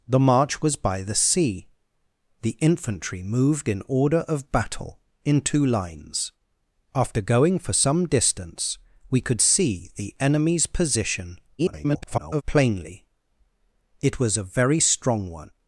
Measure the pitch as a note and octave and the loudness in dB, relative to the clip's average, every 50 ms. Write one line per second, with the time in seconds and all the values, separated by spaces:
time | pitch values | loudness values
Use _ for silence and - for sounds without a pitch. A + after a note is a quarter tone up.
0 | _ - B2 C3 C3+ C3+ B2 B2+ D3 C#3 - - - D#3 C#3+ - - G2+ F#2+ F#2+ | _ 2 2 4 6 6 6 4 4 2 -2 -2 -2 -2 -2 0 -2 -2 -2 -2
1 | F#2+ G2+ A2 - - - - F#3 E3+ A#2+ F#2+ F#2+ - - _ _ _ _ _ _ | -6 -4 0 2 2 2 2 2 2 0 -2 -6 -12 -18 _ _ _ _ _ _
2 | _ _ _ _ _ _ _ _ - G2+ - _ D#3 D#3 F3 E3 - - G#2 F2 | _ _ _ _ _ _ _ _ -4 -4 -2 _ 2 2 2 2 -2 -8 -8 -6
3 | - - G2 F#2 F#2 G2 A2+ B2+ C3 C#3 D#3 C#3+ - A#2 G2+ G2 - - C3+ C3 | -8 -10 -10 -8 -8 -4 0 2 2 2 0 0 -2 -4 -4 -4 -4 -4 0 0
4 | C3+ D3 D#3+ E3 D#3+ - D#3+ C#3+ C3+ _ - B2+ G#2+ - - - - - - _ | 2 2 2 0 0 -2 -6 -6 -4 _ -2 -2 -2 -2 -8 -10 -10 -12 -14 _
5 | _ _ _ _ _ C#3+ D3 C#3+ C3+ - - D3 C#3+ C3 A#2+ G#2 F#2 E2+ D#2+ D2+ | _ _ _ _ _ 2 2 2 2 2 0 2 2 2 0 0 -2 -6 -12 -18
6 | D2+ D#2 - - - - _ _ _ _ _ _ _ _ _ _ _ _ - C#3 | -18 -10 -6 -6 -6 -6 _ _ _ _ _ _ _ _ _ _ _ _ -2 -2
7 | A#2+ - - A#2 F#2+ - A#2 A#2+ C#3+ F3 F#3+ F3 - - F#2+ - - C3 D3 F3 | -2 0 -2 -4 0 2 4 4 4 4 2 0 -2 -2 0 2 2 2 2 2
8 | F3+ D#3 D3+ A#2+ - - - - F2+ E2+ - - - - - - - _ _ _ | 2 2 2 2 2 2 0 -2 -10 -14 -10 -8 -6 -6 -6 -8 -14 _ _ _
9 | - - C3 B2 - - B2 G#2+ - - - - F#3+ C3+ G2 F2 F2 - - - | -6 -2 -2 -2 0 0 0 2 4 4 4 4 2 0 0 -4 -8 -14 -12 -10
10 | G#2 G2+ - _ C3+ C#3 D3 D3+ D3+ E3 F3 E3 - - - - F3+ D3 - A2+ | -10 -10 -6 _ 0 2 2 2 2 0 2 0 -2 -2 0 -2 0 0 0 -2
11 | G#2 - - - F#2 F2 F2 - _ _ _ - D#3+ F#3 - D3+ C#3+ D3 D3 - | -2 -2 -6 -6 -8 -12 -16 -18 _ _ _ -4 -4 -4 -4 -4 -2 -2 -2 -2
12 | - - - - - - D#3 D3 - - - D#3 C3+ A#2+ G#2 F2+ D#2+ D#2+ F#2 - | -4 -6 -6 -6 -6 -4 -6 -4 -4 2 2 4 4 4 0 -2 -8 -14 -16 -20
13 | _ _ _ _ _ _ _ _ _ _ _ _ _ _ _ _ _ _ _ _ | _ _ _ _ _ _ _ _ _ _ _ _ _ _ _ _ _ _ _ _
14 | - C3+ - - B2+ A2+ F#2+ A2 G2 F#2 - C3 B2 C3 D3+ E3 D3+ - - - | -2 -2 0 0 -2 0 0 -2 -4 -4 0 0 2 2 2 2 2 0 0 0
15 | - C3 A#2 G#2+ F#2+ F2+ E2 D#2 D#2 - _ _ _ | 0 0 0 0 -4 -8 -12 -16 -18 -20 _ _ _